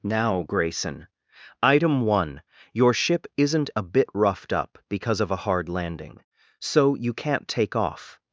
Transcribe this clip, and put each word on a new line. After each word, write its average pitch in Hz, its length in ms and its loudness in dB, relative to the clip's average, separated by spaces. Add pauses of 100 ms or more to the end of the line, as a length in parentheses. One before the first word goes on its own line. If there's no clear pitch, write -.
"Now, 107 400 0
Grayson, 82 640 -4 (540)
Item 143 400 4
One: 92 400 0 (320)
Your 120 200 4
ship - 340 -2 (100)
isn't 143 380 2
a 107 80 -2
bit 117 300 2
roughed 101 400 0
up - 260 -4 (100)
because 104 320 -2
of 92 100 0
a 92 160 -2
hard 90 220 0
landing, 85 520 -8 (380)
so 143 360 2
you 120 180 -4
can't - 340 -4
take - 280 -2
off. - 440 -4 (140)